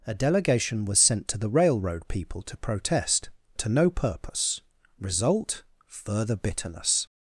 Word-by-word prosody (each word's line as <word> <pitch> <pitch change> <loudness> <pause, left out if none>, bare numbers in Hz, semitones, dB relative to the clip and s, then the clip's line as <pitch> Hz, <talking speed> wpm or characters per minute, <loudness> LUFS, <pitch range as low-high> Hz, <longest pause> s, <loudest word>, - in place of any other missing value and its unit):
A 110 - -6
delegation 130 - +1
was 100 0 +4
sent 110 -6 +6
to 110 - -2
the 110 0 -4
railroad 105 - +1
people 90 -6 -9
to - - -13
protest, - - 0 0.3
to - - -3
no 155 +10 +4
purpose. 175 - -3 0.4
Result: 95 - -1 0.2
further 110 +2 -4
bitterness. 95 -4 -1
110 Hz, 130 wpm, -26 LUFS, 95-140 Hz, 0.4 s, sent